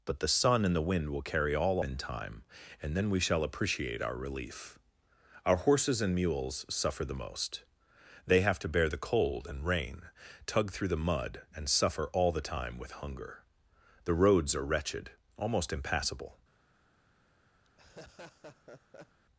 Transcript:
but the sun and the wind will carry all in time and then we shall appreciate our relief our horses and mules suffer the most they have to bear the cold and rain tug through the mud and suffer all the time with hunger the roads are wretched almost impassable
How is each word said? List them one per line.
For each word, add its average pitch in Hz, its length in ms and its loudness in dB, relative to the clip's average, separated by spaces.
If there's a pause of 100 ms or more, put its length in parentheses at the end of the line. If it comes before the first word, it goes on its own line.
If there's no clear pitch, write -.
but - 140 -4
the - 80 0
sun 120 380 4
and 90 100 4
the 80 60 2
wind 80 300 0
will 71 100 -4
carry 73 340 0
all 90 280 0
in 67 140 -4
time 55 460 -8 (400)
and 76 140 -2
then 104 120 0
we 95 120 2
shall 82 220 2
appreciate 71 580 -4
our 60 160 -4
relief 65 640 -8 (680)
our 90 120 6
horses 139 440 4
and 95 120 2
mules 73 560 0
suffer - 360 -2
the 71 100 -6
most - 480 -6 (640)
they 92 140 6
have 98 180 2
to 92 100 -4
bear 82 200 4
the 73 80 -2
cold 73 500 0
and 69 180 -8
rain 82 380 -2 (420)
tug 107 260 2
through 95 180 -2
the 85 80 2
mud 78 440 -2 (140)
and 76 140 -6
suffer - 440 0
all 90 180 4
the 80 100 -2
time 62 360 -6
with 62 140 -10
hunger - 540 -10 (600)
the 87 80 0
roads 85 420 6
are 69 100 -2
wretched - 460 -4 (260)
almost 104 360 -2
impassable - 680 -6 (3000)